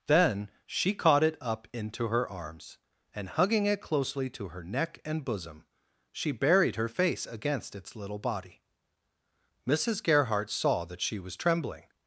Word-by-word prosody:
Then 145 - +5 0.2
she 195 - +1
caught 155 -7 +5
it 160 0 +3
up 110 -3 -4
into 115 0 -4
her 120 +2 +1
arms, 80 -4 -11 0.4
and 100 -3 -7
hugging 205 - +3
it 205 -1 +2
closely 135 -5 -1
to 100 -6 -8
her 90 +1 -11
neck 165 - -3
and 155 -2 -4
bosom, 85 - -6 0.5
she 150 - -2
buried 175 - +4
her 115 +1 -1
face 180 +10 0
against 125 0 -4
its 95 +3 -12
little 105 -1 -7
body. 100 -6 -5 1.0
Missus 195 - +2
Gerhardt 125 - +3
saw 95 -4 +1
that 90 +1 -11
she 105 - -1
was 95 0 -9
trembling. 170 - -1
120 Hz, 160 wpm, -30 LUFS, 100-160 Hz, 1.0 s, Then